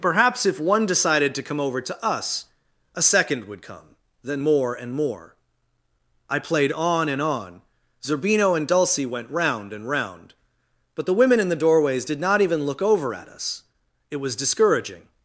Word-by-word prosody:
Perhaps 220 +6 +3
if 190 - 0
one 210 +7 +2
decided 155 -6 +3
to 135 - -5
come 145 0 -6
over 135 -2 -2
to 130 - -9
us, - - -2 0.5
a - - -1
second 130 -7 +4
would 100 -2 -15
come, - - -19 0.3
then 140 +2 -5
more 140 -4 +1
and 120 0 -11
more. 150 +2 -5 0.9
I - - 0
played 150 -3 0
on 165 0 0
and 140 0 -2
on, 115 - -4 0.4
Zerbino 190 +8 +1
and 155 -2 -1
Dulcie 180 -4 +2
went 120 -2 -8
round 140 -11 -2
and 105 +4 -11
round, 95 -12 -5 0.6
but 155 - -7
the 185 - +1
women 245 +1 +5
in 200 - +1
the 170 - 0
doorways 150 -5 +2
did 150 +2 -5
not 200 +3 +3
even 165 -6 +1
look 140 +5 -5
over 210 +1 +1
at - - -15
us. - - -6 0.5
It 145 - -6
was 135 -4 -5
discouraging. 435 - +1
150 Hz, 175 wpm, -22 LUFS, 135-180 Hz, 0.9 s, women